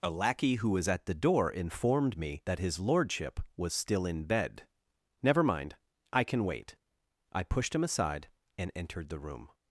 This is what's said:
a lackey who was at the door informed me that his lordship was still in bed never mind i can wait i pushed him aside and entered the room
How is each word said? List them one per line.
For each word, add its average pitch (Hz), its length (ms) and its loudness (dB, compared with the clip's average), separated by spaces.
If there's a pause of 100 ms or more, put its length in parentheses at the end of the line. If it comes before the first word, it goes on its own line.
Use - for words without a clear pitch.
a 90 60 0
lackey 120 460 2
who 113 160 2
was 92 160 2
at 92 180 0
the 92 80 -2
door 113 380 4
informed 120 640 0
me 76 280 -4
that 92 120 0
his 90 220 -2
lordship 107 600 0 (160)
was 87 160 -2
still 92 360 0
in 82 160 -2
bed 78 440 -2 (540)
never 147 220 4
mind 78 320 0 (360)
i 127 120 2
can 117 200 0
wait 80 320 -4 (560)
i 92 120 -2
pushed - 320 0
him 160 80 2
aside 76 440 -2 (300)
and 92 180 -4
entered 85 340 -8
the 80 100 -6
room 69 320 -10 (180)